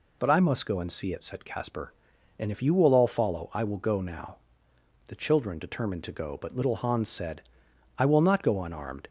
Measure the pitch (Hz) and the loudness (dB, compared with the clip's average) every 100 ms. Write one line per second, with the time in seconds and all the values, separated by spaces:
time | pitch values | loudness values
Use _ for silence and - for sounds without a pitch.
0 | _ _ 123 160 175 131 - 95 87 - | _ _ 2 4 4 2 0 -2 -2 -4
1 | 98 85 - - - - - 78 71 _ | -4 -6 -8 -10 -12 -10 -8 -8 -12 _
2 | _ _ _ - 107 - 135 185 156 127 | _ _ _ -6 -6 -2 0 6 8 8
3 | 120 - 107 85 78 104 110 101 110 101 | 6 2 0 -2 -6 -4 -4 -2 0 0
4 | 90 80 - - _ _ _ _ _ _ | -2 -8 -12 -16 _ _ _ _ _ _
5 | - 107 - 151 110 80 - - 110 87 | -18 -12 0 0 0 -8 -10 -6 -6 -6
6 | 80 85 76 71 - 127 131 113 120 120 | -8 -8 -8 -8 -8 -4 -2 -2 0 0
7 | 107 - 85 78 - _ _ _ _ - | 0 -2 -6 -8 -16 _ _ _ _ -2
8 | 135 151 175 196 131 98 87 80 69 69 | 4 6 4 4 2 0 -4 -8 -10 -12
9 | - | -14